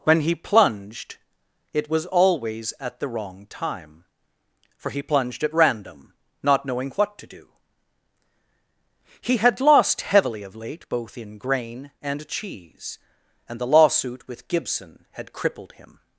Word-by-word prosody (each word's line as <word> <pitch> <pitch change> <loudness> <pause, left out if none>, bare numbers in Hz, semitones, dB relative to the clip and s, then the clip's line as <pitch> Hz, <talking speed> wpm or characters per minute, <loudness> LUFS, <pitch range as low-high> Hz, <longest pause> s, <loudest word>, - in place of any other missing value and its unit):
When 160 +1 +5
he 165 +3 +1
plunged 115 - +1 0.6
it 150 0 -2
was 160 +2 -1
always 140 - +1
at 125 -1 -8
the - - -3
wrong 100 -5 -8
time, 80 -5 -8 0.7
for - - -7
he 140 - -5
plunged 135 -4 -1
at 150 +1 -1
random, 110 - +1 0.3
not 140 0 +3
knowing 130 0 -3
what 205 +3 -1
to - - -14
do. - - -19 1.7
He 250 0 +1
had 240 +3 +3
lost 295 +1 +6
heavily 120 - +2
of 100 +1 -13
late 115 +9 -11
both 120 -2 -6
in 105 -3 -12
grain 130 +3 -4
and 145 +1 -5
cheese, 95 - -8 0.5
and 120 0 -9
the 125 - -3
lawsuit 135 -4 +4
with 125 0 -12
Gibson 100 - -4
had - - -12
crippled - - -5
him. - - -24
130 Hz, 145 wpm, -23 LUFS, 110-160 Hz, 1.7 s, lost